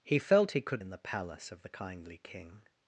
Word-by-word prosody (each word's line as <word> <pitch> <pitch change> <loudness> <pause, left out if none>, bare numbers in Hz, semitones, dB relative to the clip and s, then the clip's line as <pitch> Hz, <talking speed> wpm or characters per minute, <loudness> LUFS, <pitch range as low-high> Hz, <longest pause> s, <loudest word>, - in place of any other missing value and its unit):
He 145 - +3
felt 200 +7 +6
he 140 - 0
could 105 - -5
in 95 -2 -13
the 90 - -12
palace 90 -6 -8
of - - -16
the - - -16
kindly 85 -3 -12
king. 85 +6 -16
95 Hz, 230 wpm, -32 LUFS, 85-140 Hz, -, felt